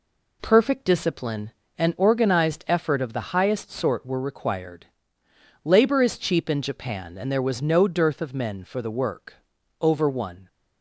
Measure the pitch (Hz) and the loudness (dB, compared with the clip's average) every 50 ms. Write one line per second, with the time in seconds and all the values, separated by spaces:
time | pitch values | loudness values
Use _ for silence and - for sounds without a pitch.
0 | _ _ _ _ _ _ _ _ - - 220 226 220 - 269 269 _ 185 180 - | _ _ _ _ _ _ _ _ 0 4 4 4 6 4 -4 -2 _ 0 0 2
1 | - 165 - - 131 117 110 107 107 113 _ _ _ _ _ - 165 170 165 - | 0 -4 -4 -4 -8 -6 -6 -6 -8 -10 _ _ _ _ _ -2 -2 -2 0 2
2 | 190 208 233 220 233 202 185 170 160 160 151 - - - 175 165 - - 143 127 | 2 2 4 4 2 2 4 2 2 0 -2 -4 -2 -2 -2 -2 0 -2 0 0
3 | 127 113 110 120 107 - - 180 190 202 214 196 - _ - - - 151 123 107 | -2 -4 -4 -8 -8 -2 0 0 2 2 0 -2 -6 _ -10 -2 0 0 0 0
4 | - 127 131 127 131 139 - - - 120 101 92 92 90 87 85 - _ _ _ | -4 -6 -6 -4 -4 -6 -8 -4 -4 -2 -2 -2 -6 -12 -18 -20 -20 _ _ _
5 | _ _ _ _ _ _ _ _ _ _ _ _ _ 151 180 208 269 - 285 269 | _ _ _ _ _ _ _ _ _ _ _ _ _ 4 6 6 6 6 4 2
6 | 254 233 - - - - 180 170 - - 147 143 135 139 127 - - 127 107 95 | 2 2 0 -4 -4 0 0 0 0 0 -4 -4 -4 -6 -8 -8 -8 -8 -8 -8
7 | 90 85 85 95 104 135 135 135 127 131 127 113 139 151 160 175 196 208 156 175 | -10 -12 -12 -8 -6 -2 -2 0 0 -2 -2 -2 -2 2 4 4 4 2 2 0
8 | 165 156 143 - 165 135 131 135 123 110 101 98 92 - - 127 110 113 107 120 | 0 0 0 -4 -8 -6 -4 -4 -4 -4 -6 -8 -12 -8 -8 -6 -6 -4 -4 -2
9 | 131 113 90 - _ - - _ _ _ _ _ _ _ _ _ - 160 160 135 | -4 -4 -4 -8 _ -20 -20 _ _ _ _ _ _ _ _ _ 0 0 2 2
10 | 156 147 131 127 107 90 87 92 95 90 _ _ _ _ _ _ | 0 0 0 -2 -6 -6 -8 -12 -20 _ _ _ _ _ _ _